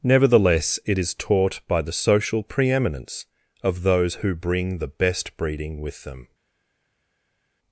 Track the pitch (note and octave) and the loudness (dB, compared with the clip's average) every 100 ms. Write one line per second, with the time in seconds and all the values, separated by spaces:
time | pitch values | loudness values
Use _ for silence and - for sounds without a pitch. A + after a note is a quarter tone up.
0 | B2+ C3 C3 A#2 F#2 E2 - - - F#2+ | 4 4 6 6 6 2 0 -6 -2 -2
1 | E2+ - - G2+ F#2+ - - F2 D#2 - | -2 -8 0 2 2 -2 -2 -2 -2 -2
2 | - G#2 - A2+ - - C3 C3 A2 C#2 | 2 2 2 -6 -4 -2 0 0 -2 -4
3 | A#1 - - _ _ _ G2+ F2+ F#2 F2+ | -12 -16 -18 _ _ _ -4 0 2 2
4 | F2+ - G2+ E2 F2 F2+ F#2 F2+ D2+ _ | 2 -2 -4 -2 -2 -2 -2 -4 -8 _
5 | F#2 F2+ - - D#2+ D2+ D2+ D#2 D2+ - | 0 0 -10 -6 -6 -4 -8 -8 -10 -10
6 | - C2 B1 _ _ _ _ _ _ _ | -14 -14 -18 _ _ _ _ _ _ _
7 | _ _ _ _ _ _ _ | _ _ _ _ _ _ _